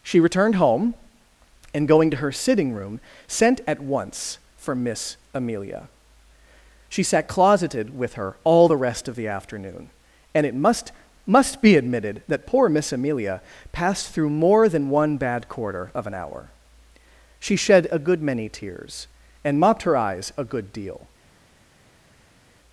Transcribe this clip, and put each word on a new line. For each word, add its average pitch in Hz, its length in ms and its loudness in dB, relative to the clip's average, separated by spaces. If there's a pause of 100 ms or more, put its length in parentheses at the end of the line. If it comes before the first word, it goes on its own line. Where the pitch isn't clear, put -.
She - 160 4
returned 185 360 2
home 175 400 2 (760)
and, 147 140 -2
going 156 240 6
to 143 60 -4
her 143 140 -4
sitting 170 420 0
room, 101 260 -10 (280)
sent 240 400 2
at 151 120 -4
once 135 600 -8 (160)
for - 200 -8
Miss 120 420 -6 (160)
Amelia. 110 560 -8 (1000)
She - 140 -4
sat 156 240 0
closeted 165 720 2
with 123 160 -4
her 95 300 -8
all 170 240 6
the 165 120 4
rest 123 320 -4
of 117 80 -10
the 113 100 -6
afternoon, 95 640 -10 (420)
and 151 140 2
it 117 80 -4
must 180 380 0 (340)
must 254 340 2
be 208 160 8
admitted 117 500 -2
that 147 200 -4
poor 247 240 4
Miss 151 200 0
Amelia 123 520 -4 (280)
passed 180 380 -4
through 151 220 -2
more 190 360 4
than 147 220 0
one 147 300 0
bad 120 280 -4
quarter 98 460 -8
of 110 140 -8
an 98 80 -10
hour. 73 380 -12 (880)
She - 160 -2
shed 180 360 4
a 165 80 -2
good 160 240 -2
many 120 260 -4
tears, - 600 -14 (360)
and 147 160 0
mopped 214 220 2
her 165 120 0
eyes 101 440 -2
a 135 60 -6
good 110 280 -8
deal. - 360 -14 (1600)